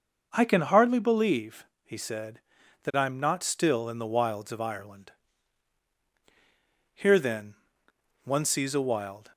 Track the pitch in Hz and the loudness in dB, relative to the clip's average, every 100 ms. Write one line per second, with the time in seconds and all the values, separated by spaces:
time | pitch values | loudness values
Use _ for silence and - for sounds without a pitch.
0 | _ _ _ - 240 190 135 196 240 247 | _ _ _ 0 4 2 6 6 6 2
1 | 214 226 220 131 107 - - _ _ 110 | 0 2 2 0 -2 -16 -20 _ _ -12
2 | - 110 110 113 _ _ _ _ - 139 | -8 -8 -10 -16 _ _ _ _ -4 0
3 | 135 131 147 180 - - 170 120 117 117 | -2 -2 -2 -2 -4 0 0 0 -2 -8
4 | 113 113 117 104 104 110 113 101 104 101 | -2 0 0 -2 -12 -8 -6 -8 -14 -20
5 | 95 _ _ _ _ _ _ _ _ _ | -20 _ _ _ _ _ _ _ _ _
6 | _ _ _ _ _ _ _ _ _ _ | _ _ _ _ _ _ _ _ _ _
7 | 202 196 131 110 104 - _ _ _ _ | 4 6 4 -4 -10 -20 _ _ _ _
8 | _ _ - 139 151 - 139 143 127 110 | _ _ -4 -2 0 -2 -2 -2 -2 -4
9 | 98 101 110 | -6 -14 -20